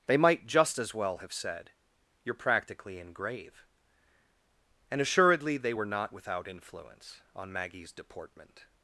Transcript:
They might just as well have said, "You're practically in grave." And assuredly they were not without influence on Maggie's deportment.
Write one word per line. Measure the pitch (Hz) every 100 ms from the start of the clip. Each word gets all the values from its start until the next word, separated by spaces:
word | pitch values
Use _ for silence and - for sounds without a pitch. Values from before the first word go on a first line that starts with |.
| -
They | 139
might | 170 170 117
just | 156 156 -
as | 110
well | 110 98 90
have | 92
said, | - 101 85 90 _ _ _ _ _
"You're | 120
practically | 113 131 110 - - 104 90
in | 87
grave." | 85 101 120 85 - _ _ _ _ _ _ _ _ _ _ _ _ _
And | 139
assuredly | 139 - 180 170 147 143
they | 123
were | 113 104
not | 104 104
without | 95 104 90 92
influence | 92 - 87 71 - - - _ -
on | 95
Maggie's | 95 90 90 82
deportment. | - 87 90 80 - 76 - - _